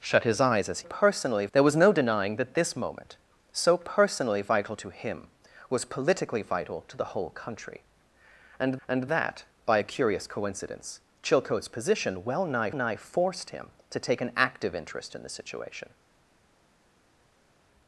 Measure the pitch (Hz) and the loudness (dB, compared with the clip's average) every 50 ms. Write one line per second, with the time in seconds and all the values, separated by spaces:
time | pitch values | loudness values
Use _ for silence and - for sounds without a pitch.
0 | - - - 117 - 120 107 117 135 127 117 104 92 - 90 - - - - - | -2 4 4 4 4 4 4 4 4 4 4 2 0 -2 -6 -8 -8 -12 0 4
1 | 208 202 196 - - 139 113 101 101 98 - 139 139 147 143 160 170 208 196 156 | 4 4 4 2 -4 -2 -2 -2 -2 2 4 6 6 6 6 8 6 6 6 6
2 | 131 117 110 104 95 101 107 113 127 123 - 165 170 - - 131 107 80 71 - | 2 2 2 0 0 -2 -2 -4 -4 -2 0 -2 0 0 -2 -4 -6 -6 -6 -10
3 | - - - _ _ _ _ _ _ _ _ - - 170 175 175 175 - - - | -18 -20 -20 _ _ _ _ _ _ _ _ 0 4 4 4 4 0 -2 4 4
4 | 202 196 - - 139 117 101 101 98 - 113 104 101 - 110 - - 98 - - | 4 4 2 -2 0 0 0 0 2 2 2 2 2 -2 -8 -10 -10 -14 -12 -8
5 | - 117 92 73 - - _ _ _ - - - - - 131 120 - - - 143 | -8 -8 -8 -8 -12 -20 _ _ _ -20 -20 -20 -6 -2 -2 -2 -2 -4 -6 0
6 | 131 156 190 - - - - 110 95 - 95 87 78 - 95 78 - - - 123 | 2 2 2 2 0 -4 -4 -4 -2 -2 -4 -4 -2 -4 -8 -10 -10 -12 -8 -8
7 | 117 - - 110 90 71 - - - 120 113 - - - - - _ _ _ _ | -8 -6 -4 -6 -6 -6 -8 -12 -10 -10 -12 -10 -14 -16 -16 -18 _ _ _ _
8 | _ _ _ _ _ - - - - - - _ 131 135 131 131 - - 127 131 | _ _ _ _ _ -20 -20 -20 -20 -20 -6 _ -2 -2 -2 -4 -4 -2 -2 -2
9 | 127 127 160 160 - - - - - _ _ _ _ - 110 104 101 - - - | 0 0 0 0 0 -2 -4 -10 -20 _ _ _ _ 2 4 4 2 0 0 0
10 | 135 110 98 82 - - - 117 101 101 98 - - - - - - - - - | 2 2 2 0 -4 -8 -6 -6 -4 -4 -6 -8 -10 -10 -12 -12 -12 -16 -16 -16
11 | _ _ _ _ - - 160 135 - - 123 101 - - - 120 113 165 220 - | _ _ _ _ 0 2 2 2 4 2 -2 -2 -2 -6 -10 -6 0 0 0 0
12 | - 120 95 92 90 120 131 170 196 165 131 120 110 101 127 143 123 113 107 - | 0 -4 -4 -4 -6 -4 -2 -2 -2 0 0 0 -2 -2 -2 -2 -2 -2 -4 -6
13 | - - - 175 180 185 180 - - - - 69 - - _ _ _ _ - 123 | -10 -2 0 0 0 2 -2 -6 -12 -12 -12 -14 -14 -14 _ _ _ _ -8 -6
14 | - - 123 - 127 117 - - 127 127 - - - - 85 85 76 - - 60 | 0 0 0 0 0 -2 2 2 2 2 2 -4 -4 -4 -4 -4 -8 -8 -12 -12
15 | - - - 60 60 - - - - - - 60 58 - - - - - - _ | -12 -12 -14 -14 -12 -12 -14 -12 -12 -12 -10 -10 -10 -10 -12 -14 -16 -16 -20 _
16 | _ _ _ _ _ _ _ _ _ _ _ _ _ _ _ _ _ _ _ _ | _ _ _ _ _ _ _ _ _ _ _ _ _ _ _ _ _ _ _ _
17 | _ _ _ _ _ _ _ _ _ _ _ _ _ _ _ _ _ | _ _ _ _ _ _ _ _ _ _ _ _ _ _ _ _ _